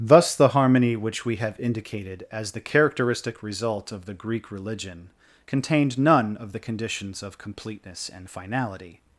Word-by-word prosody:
Thus 155 +9 +8
the 140 - +8
harmony 130 -3 +5
which 110 +2 -5
we 115 -1 -1
have 110 -2 -5
indicated 110 -5 -6
as 110 -2 -7
the 110 - -10
characteristic 125 -6 +1
result 105 0 -5
of 100 -4 -12
the 105 - -11
Greek 110 +4 -7
religion 95 -3 -10 0.4
contained 135 -1 +1
none 135 -7 +5
of 110 -3 -14
the 115 - -8
conditions 105 -4 -6
of 100 -1 -14
completeness 100 -3 -11
and 90 +1 -18
finality. 95 -3 -7
110 Hz, 155 wpm, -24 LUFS, 100-120 Hz, 0.4 s, Thus